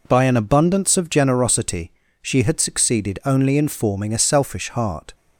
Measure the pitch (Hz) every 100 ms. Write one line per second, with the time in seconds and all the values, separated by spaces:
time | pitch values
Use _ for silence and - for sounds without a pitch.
0 | _ 127 131 123 107 143 170 196 185 -
1 | 170 151 135 127 123 - - 90 82 _
2 | _ _ - 135 113 160 - - - 120
3 | 101 95 143 135 135 143 151 - 110 98
4 | 107 110 - 147 135 92 - - 110 78
5 | - - _